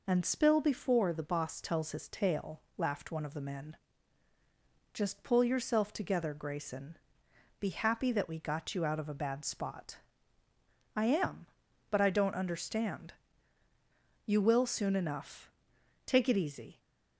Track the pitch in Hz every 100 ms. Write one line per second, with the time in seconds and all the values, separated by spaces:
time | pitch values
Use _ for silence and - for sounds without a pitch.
0 | - 185 - - 302 311 294 262 - 247
1 | 185 156 151 170 160 - - 160 156 156
2 | - - 190 156 - 156 _ - 160 147
3 | - 160 151 147 139 139 151 - _ _
4 | _ _ _ _ _ _ _ _ _ -
5 | 202 - - 240 240 254 - 226 202 -
6 | 180 180 160 147 147 143 - 131 139 -
7 | _ _ _ _ _ _ 196 - 220 226
8 | 254 214 - 160 - 156 - 185 156 156
9 | 151 143 143 139 - - 135 - - -
10 | _ _ _ _ _ _ _ _ _ -
11 | 220 311 330 151 170 _ _ _ _ 202
12 | 202 190 196 - 185 170 - 220 226 147
13 | 165 - _ _ _ _ _ _ _ _
14 | _ _ - 208 202 233 254 - 196 196
15 | 165 143 - - - _ _ _ _ _
16 | - 262 254 202 151 139 110 - _ _
17 | _